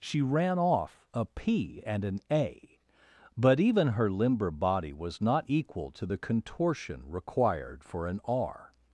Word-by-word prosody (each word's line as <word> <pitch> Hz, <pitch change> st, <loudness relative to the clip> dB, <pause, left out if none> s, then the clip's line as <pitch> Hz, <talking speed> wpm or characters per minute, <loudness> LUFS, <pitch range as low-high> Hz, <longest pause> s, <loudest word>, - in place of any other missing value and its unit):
She 150 Hz, -, -1 dB
ran 160 Hz, +7 st, +2 dB
off 175 Hz, 0 st, +1 dB
a -, -, -1 dB
"P" 225 Hz, -1 st, -2 dB
and 105 Hz, -2 st, -2 dB
an 100 Hz, -1 st, -3 dB
"A" 150 Hz, -2 st, -1 dB, 0.6 s
but 130 Hz, +4 st, +7 dB
even 195 Hz, -, +5 dB
her 110 Hz, -2 st, +2 dB
limber 110 Hz, 0 st, +2 dB
body 85 Hz, 0 st, 0 dB
was 85 Hz, +4 st, -9 dB
not 135 Hz, +9 st, +3 dB
equal 145 Hz, +1 st, -2 dB
to -, -, -8 dB
the 100 Hz, +1 st, -3 dB
contortion 115 Hz, -, -2 dB
required 90 Hz, +5 st, -1 dB
for 85 Hz, 0 st, -6 dB
an 95 Hz, +3 st, -5 dB
"R." 125 Hz, +2 st, -3 dB
120 Hz, 155 wpm, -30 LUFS, 95-155 Hz, 0.6 s, but